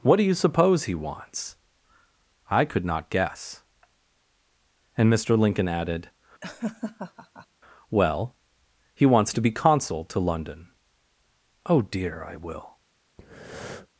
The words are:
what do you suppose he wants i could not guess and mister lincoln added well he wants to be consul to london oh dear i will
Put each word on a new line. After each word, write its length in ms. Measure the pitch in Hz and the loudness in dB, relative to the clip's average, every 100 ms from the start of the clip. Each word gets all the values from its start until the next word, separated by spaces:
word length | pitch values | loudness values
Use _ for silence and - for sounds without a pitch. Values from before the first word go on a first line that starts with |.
what 140 | 123 190 | 6 4
do 60 | |
you 100 | 196 | 4
suppose 520 | 180 185 - 185 180 | 2 2 4 4 2
he 100 | - | 0
wants 640 | 85 76 73 - - - - _ _ _ _ _ _ _ _ _ | -6 -6 -12 -12 -12 -12 -16 _ _ _ _ _ _ _ _ _
i 160 | 101 | 0
could 180 | 151 - | 0 -2
not 280 | 87 80 - | -2 -6 -4
guess 500 | 95 92 - - - _ _ _ _ _ _ _ _ _ _ _ _ _ - | -2 -2 -4 -16 -18 _ _ _ _ _ _ _ _ _ _ _ _ _ 2
and 140 | 113 | 4
mister 260 | 113 - 113 | 4 2 2
lincoln 300 | 107 101 92 | 2 0 -2
added 420 | 85 85 85 - _ _ _ - - 226 - 214 _ 185 - - - - _ - - _ | -2 -4 -6 -8 _ _ _ -20 -10 -10 -10 -14 _ -16 -16 -20 -20 -20 _ -20 -20 _
well 460 | 107 87 76 117 _ _ _ _ _ _ | 2 2 0 -6 _ _ _ _ _ _
he 100 | _ | _
wants 280 | 139 117 101 | 4 6 4
to 80 | - | 0
be 100 | 113 | -2
consul 540 | 107 160 151 - 78 | 2 2 2 -2 -8
to 160 | 80 101 | -4 -2
london 500 | 87 82 78 78 82 _ _ _ _ _ _ _ _ _ | -2 -2 -6 -14 -20 _ _ _ _ _ _ _ _ _
oh 180 | - 165 | 0 0
dear 400 | 98 95 90 82 | 2 -4 -6 -8
i 140 | 82 90 | -12 -12
will 380 | 82 80 - _ _ _ _ - - - - - - - - | -12 -12 -14 _ _ _ _ -20 -20 -20 -18 -14 -14 -16 -18